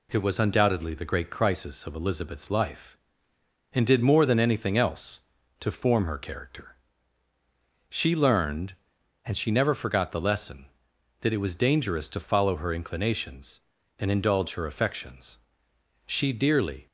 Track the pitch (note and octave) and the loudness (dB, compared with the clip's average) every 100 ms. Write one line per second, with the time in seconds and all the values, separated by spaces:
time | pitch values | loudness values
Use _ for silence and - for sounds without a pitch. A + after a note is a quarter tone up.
0 | _ A2+ G2 F#2+ G#2+ G#2+ G#2 F2+ E2 D#2 | _ 0 0 2 2 4 4 2 -4 -6
1 | - F2+ E2 - A2 F#2 D2 - - D#2+ | -2 -2 -2 0 0 0 -6 -10 -10 -4
2 | F2+ E2+ D#2+ E2+ - G#2 F#2 - - - | -4 -4 -6 -8 -4 -2 -2 -6 -20 -20
3 | _ _ _ _ _ _ _ B2+ A2+ B2+ | _ _ _ _ _ _ _ 0 4 4
4 | B2+ D3+ C3+ A2+ A#2 G#2+ G2+ G#2 G#2+ D#2 | 6 6 6 4 2 0 0 2 0 -2
5 | - - _ _ _ _ - - B2 A#2 | -12 -14 _ _ _ _ -6 -2 2 2
6 | F2 D2+ - D2 - - - _ _ _ | 0 -4 -8 -12 -12 -18 -20 _ _ _
7 | _ _ _ _ _ _ _ _ _ - | _ _ _ _ _ _ _ _ _ -2
8 | E3 E3 C#3+ G2+ D2+ D2+ F#2+ - _ _ | 0 4 4 4 2 -2 -6 -10 _ _
9 | _ _ - G2+ - A2 C#3 C#3 A2 G2+ | _ _ -6 -4 0 2 2 0 0 0
10 | F2 E2+ F#2 G#2 - C2+ C2+ _ _ _ | 0 -2 0 -2 -4 -14 -18 _ _ _
11 | _ _ A2+ G#2+ G2 E2+ B2 D3+ A2 E2 | _ _ -2 0 -2 2 2 2 0 -4
12 | - G2 - G#2 G2+ E2 E2+ E2+ E2 E2+ | -4 -8 0 2 2 0 -2 -4 -6 -4
13 | A2 A2 - C2 - - _ _ _ _ | -2 -2 -6 -12 -16 -18 _ _ _ _
14 | F#2+ G2+ G#2+ G2 F2+ - D#2+ - A2 - | 0 2 2 2 0 -4 -8 -2 -4 -4
15 | - C2 - - _ _ _ _ _ _ | -14 -16 -18 -20 _ _ _ _ _ _
16 | - - C#3 A2+ C#3 D3+ F2 C#2 - | -8 -2 -2 0 2 2 0 -6 -14